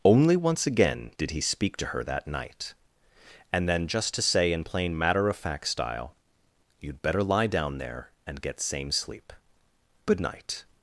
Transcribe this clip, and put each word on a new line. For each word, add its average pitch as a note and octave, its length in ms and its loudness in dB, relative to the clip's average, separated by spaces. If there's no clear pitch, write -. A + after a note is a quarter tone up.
Only C#3+ 320 8
once E3 300 0
again D2+ 520 2
did D2+ 140 -2
he D#2 100 -4
speak - 360 -2
to - 100 -4
her - 160 -4
that C2+ 240 -6
night C#2 460 -10
and F2+ 160 0
then E2+ 200 2
just A2 260 -2
to - 80 -4
say F2 320 4
in E2 100 -2
plain F2 360 -2
matter F2+ 320 2
of G2+ 80 -2
fact D2+ 300 -6
style: A#1 480 -6
"You'd C#2+ 220 -10
better E2+ 200 2
lie G2+ 240 2
down D2+ 320 -2
there B1 320 -10
and C#2 140 -10
get - 200 -8
same C#2+ 320 -6
sleep. - 400 -8
Good G#3+ 140 2
night." - 440 -8